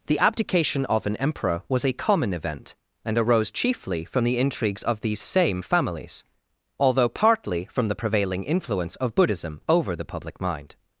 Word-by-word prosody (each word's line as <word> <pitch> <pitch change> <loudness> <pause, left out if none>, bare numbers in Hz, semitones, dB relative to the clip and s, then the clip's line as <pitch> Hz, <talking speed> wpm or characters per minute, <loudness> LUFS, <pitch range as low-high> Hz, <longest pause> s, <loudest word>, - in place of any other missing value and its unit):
The 150 - +1
abdication 175 - +2
of 110 -4 0
an 105 +1 -1
emperor 135 - -2
was 130 0 +2
a 130 - +2
common 190 - +1
event, 75 -4 -7 0.3
and 110 +1 -2
arose 115 -2 +3
chiefly 95 - 0
from 130 +6 -1
the 120 +1 +1
intrigues 120 -6 0
of 115 -2 -2
these 105 -2 0
same 105 - +3
families, - - -1 0.6
although 130 -3 +4
partly 215 - +1
from 125 +2 -2
the 105 - -2
prevailing 100 -5 -1
influence 105 - -2
of 125 -4 -3
Buddhism 85 -7 +1
over 160 - +2
the - - -7
public - - -10
mind. 80 -6 -5
110 Hz, 170 wpm, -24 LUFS, 95-135 Hz, 0.6 s, although